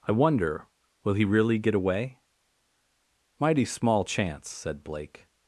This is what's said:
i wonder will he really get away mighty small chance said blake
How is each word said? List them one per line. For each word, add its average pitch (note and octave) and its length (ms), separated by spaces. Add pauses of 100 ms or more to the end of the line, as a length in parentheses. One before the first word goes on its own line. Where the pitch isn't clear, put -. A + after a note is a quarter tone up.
i - 100
wonder G#2+ 520 (380)
will G#2 100
he G#2 120
really A2 340
get G#2+ 160
away G2 480 (1120)
mighty D3 280
small A2 380
chance F2+ 480
said D2 360
blake D2+ 420 (200)